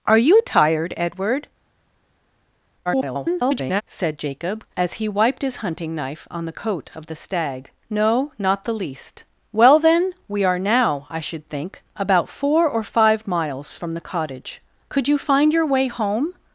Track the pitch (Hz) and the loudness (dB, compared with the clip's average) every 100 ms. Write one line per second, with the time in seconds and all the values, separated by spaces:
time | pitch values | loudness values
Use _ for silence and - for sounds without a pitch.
0 | - 220 247 427 453 185 156 156 175 - | 6 4 6 4 4 2 4 2 -2 -4
1 | 175 180 196 277 - _ _ _ _ _ | -4 -2 -4 -4 -6 _ _ _ _ _
2 | _ _ _ _ _ _ _ _ 180 262 | _ _ _ _ _ _ _ _ -2 -2
3 | 143 131 139 349 254 277 131 190 - - | -2 -4 -4 -2 0 0 -2 -4 -6 -4
4 | 165 147 147 135 170 220 - - 175 - | -4 -2 -6 -6 -6 -8 -10 -4 -4 -2
5 | 220 202 226 262 269 - 196 160 160 160 | -4 0 0 0 -6 -4 -6 -6 -6 -4
6 | 135 151 - 170 165 - 226 175 - 165 | -6 -8 -10 -8 -8 -6 -4 -6 -8 -16
7 | 156 156 - 180 156 131 139 _ _ 208 | -12 -12 -6 -4 -2 -6 -12 _ _ 0
8 | 214 233 294 - 190 196 - 226 170 135 | 2 2 -2 -2 0 0 -2 -4 -6 -8
9 | - - - _ _ 208 240 302 320 339 | -16 -18 -20 _ _ 6 8 8 6 4
10 | 370 - - 202 190 180 190 240 185 143 | 2 -4 -6 0 2 2 0 2 2 0
11 | 143 165 - 160 - 143 175 - _ - | -6 -8 -6 -10 -6 -6 -6 -10 _ -6
12 | 196 185 - - 285 311 339 226 208 233 | 2 2 0 -4 0 2 2 0 -2 2
13 | 220 214 202 175 156 135 143 - 165 165 | 2 2 0 -2 -2 -4 -10 -8 -6 -6
14 | - 180 156 131 - - _ _ _ 277 | -6 -4 -4 -8 -12 -16 _ _ _ -4
15 | 269 294 - 277 302 330 311 269 269 214 | 0 -2 2 2 4 2 0 0 0 -2
16 | 208 214 320 - _ | -2 -2 -4 -6 _